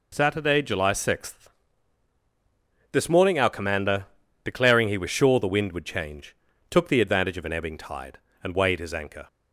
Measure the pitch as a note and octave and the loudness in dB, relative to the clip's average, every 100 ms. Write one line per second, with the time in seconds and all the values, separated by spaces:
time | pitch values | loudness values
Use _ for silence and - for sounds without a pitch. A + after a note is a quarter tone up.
0 | _ - D3 D#3 D3 C#3+ C#3 G2 G2 G2+ | _ -2 -2 0 0 0 0 0 2 0
1 | - F2+ - - - _ _ _ _ _ | -2 -4 -6 -18 -20 _ _ _ _ _
2 | _ _ _ _ _ _ _ _ _ C#3 | _ _ _ _ _ _ _ _ _ -2
3 | - E3+ F#3+ E3 A#2 - G2 G2+ G2 G2 | 4 4 6 4 2 0 -2 0 0 -2
4 | G2 _ _ _ - - B2+ A#2 A2 G2+ | -4 _ _ _ -12 2 4 4 2 -4
5 | F2+ - C3+ B2+ G2+ G2+ G2+ E2+ D#2 F#2+ | -4 2 4 4 2 0 -2 -6 -8 -8
6 | D2+ D2 - _ _ _ _ F3 E3+ C3+ | -8 -12 -18 _ _ _ _ 0 2 0
7 | G2 G2 F#2 F2+ E2 E2 D#2+ D#2 - C#2+ | 2 0 0 -4 -6 -6 -6 -10 -12 -12
8 | C2+ - _ _ - F2+ F#2+ F2 E2 D#2+ | -12 -20 _ _ -6 0 0 0 -6 -10
9 | D2 D2+ - _ _ | -10 -16 -20 _ _